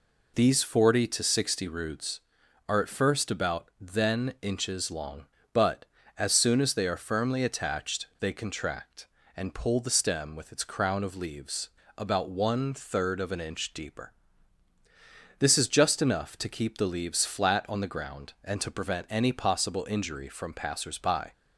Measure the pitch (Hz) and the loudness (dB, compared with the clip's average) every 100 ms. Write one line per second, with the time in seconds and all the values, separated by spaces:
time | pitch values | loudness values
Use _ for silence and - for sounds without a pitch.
0 | _ _ _ - 123 131 - 120 110 123 | _ _ _ 4 6 6 2 6 8 8
1 | 113 - - - 104 - 90 82 80 73 | 2 0 0 0 0 -4 -4 -4 -6 -6
2 | - - _ _ _ _ - 104 - - | -10 -10 _ _ _ _ 0 0 0 2
3 | 135 143 - 95 92 85 - _ 92 101 | 2 4 -2 0 0 -2 -6 _ -6 0
4 | 110 113 127 - 101 95 - 95 - 82 | 2 2 -4 -4 -6 -4 -4 -4 -6 -6
5 | 73 71 - _ _ 113 101 - - _ | -8 -10 -18 _ _ 4 4 2 -16 _
6 | - - 104 - 120 123 139 - 92 87 | -20 -4 2 4 4 4 2 0 0 -2
7 | - 107 123 131 127 - 78 73 - - | -2 0 0 0 -2 -2 -4 -4 -4 -8
8 | - _ 98 92 107 - 90 67 - - | -8 _ -4 -4 -8 -4 -4 -4 -12 -20
9 | - _ _ - 95 - 120 123 120 - | -20 _ _ -8 -6 -2 0 0 2 2
10 | - 82 76 76 - - - - 95 98 | 2 -2 -6 -12 -12 -10 -8 0 0 2
11 | 98 90 87 71 67 - - _ _ - | -4 -6 -8 -8 -10 -10 -10 _ _ -10
12 | 104 95 95 92 110 120 135 131 - 101 | 0 0 0 0 2 2 -2 -6 -2 0
13 | 92 92 92 90 80 78 - - 73 - | 0 -2 -4 -4 -6 -6 -8 -8 -12 -12
14 | 57 _ _ _ _ _ _ _ _ _ | -16 _ _ _ _ _ _ _ _ _
15 | - - - _ 139 147 120 - 151 - | -20 -20 -20 _ 4 4 4 6 6 4
16 | 143 87 76 - 107 - 113 - 98 87 | 2 2 -4 -8 -10 -2 -4 0 -2 0
17 | 85 - - - 95 101 - 104 98 73 | -2 0 -2 4 4 4 0 -4 -2 -4
18 | 71 71 69 - - 101 - - 95 90 | -8 -10 -16 -14 -6 -4 -4 -4 -2 -4
19 | - 110 127 123 104 90 - 90 - 104 | -2 0 0 2 0 2 0 -4 -2 -2
20 | 87 71 67 - 87 80 78 73 87 - | -2 -6 -10 -10 -10 -6 -8 -6 -8 -4
21 | 92 87 - _ _ | 0 -2 -4 _ _